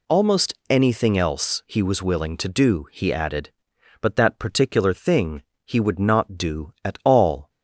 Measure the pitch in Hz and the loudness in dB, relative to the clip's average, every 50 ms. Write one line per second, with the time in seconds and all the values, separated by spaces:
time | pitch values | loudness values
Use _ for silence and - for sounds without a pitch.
0 | _ _ 156 185 214 208 202 180 - - - _ _ _ 135 131 135 127 113 - | _ _ 0 2 2 2 2 0 0 -4 -6 _ _ _ 2 2 2 2 0 0
1 | 123 113 101 95 90 80 71 67 - - - - _ _ - 113 98 92 98 - | 0 2 2 2 0 0 -2 -4 -6 -6 -6 -8 _ _ -4 -2 0 0 -2 -2
2 | 92 92 90 80 78 78 80 - - 92 90 - 139 127 98 78 69 - _ - | -2 -2 -2 -2 -2 -6 -6 -6 -8 -6 0 2 2 2 2 0 -4 -10 _ -6
3 | 98 90 65 80 80 73 73 73 73 - _ _ _ _ _ _ _ _ _ _ | -4 -4 -2 -2 -4 -4 -4 -8 -8 -10 _ _ _ _ _ _ _ _ _ _
4 | - 110 - - 117 - - _ - 104 - - 135 - - 117 95 98 92 - | -6 -4 0 2 2 2 0 _ -12 -6 0 0 -2 2 2 0 2 2 -2 0
5 | - 180 175 139 90 80 78 71 _ _ _ _ _ - - 117 107 104 92 85 | -2 0 0 0 0 -2 -6 -12 _ _ _ _ _ -4 -2 0 0 0 0 0
6 | 98 107 110 110 - - 95 87 92 82 78 78 76 - _ _ _ 101 - - | 0 2 2 0 0 -4 -8 -6 -6 -6 -6 -6 -10 -12 _ _ _ -10 -10 -2
7 | _ 131 135 123 98 82 71 65 71 _ _ _ | _ 4 4 4 4 2 0 -4 -10 _ _ _